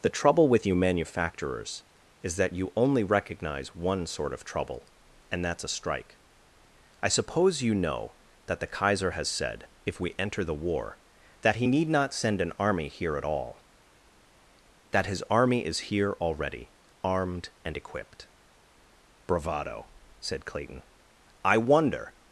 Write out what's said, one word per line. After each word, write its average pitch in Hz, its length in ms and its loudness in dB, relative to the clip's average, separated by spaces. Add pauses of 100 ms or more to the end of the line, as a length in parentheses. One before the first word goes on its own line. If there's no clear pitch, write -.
The - 80 2
trouble 156 400 6
with 117 160 4
you 95 100 4
manufacturers 82 1080 -2 (400)
is 87 140 -4
that 92 160 2
you 90 220 -4
only 127 280 4
recognize 78 720 -2
one 87 320 -2
sort 71 260 -4
of 64 100 -12
trouble, - 440 -6 (440)
and 87 140 -2
that's 85 180 -4
a - 80 -8
strike. - 460 -6 (880)
I - 40 0
suppose 160 540 2
you 113 140 2
know 69 380 -2 (340)
that 90 120 -2
the 80 80 -4
Kaiser 98 440 0
has 76 180 -4
said, 58 360 -6 (200)
if - 140 -6
we 87 180 -2
enter 98 260 -2
the 80 120 -2
war, 73 420 -4 (460)
that 110 140 6
he 120 100 2
need 143 240 4
not 143 260 2
send 104 260 0
an 85 200 0
army 98 260 2
here 78 300 -2
at 69 80 -4
all. 69 380 -4 (1300)
That 95 140 2
his 92 220 -4
army 123 380 4
is - 240 -6
here 101 300 0
already, 76 500 -4 (320)
armed 92 460 -2 (160)
and 78 120 -6
equipped." - 520 -12 (1000)
"Bravado," 73 600 -2 (320)
said - 240 -8
Clayton. - 400 -10 (600)
"I 101 140 6
wonder!" 117 560 4 (180)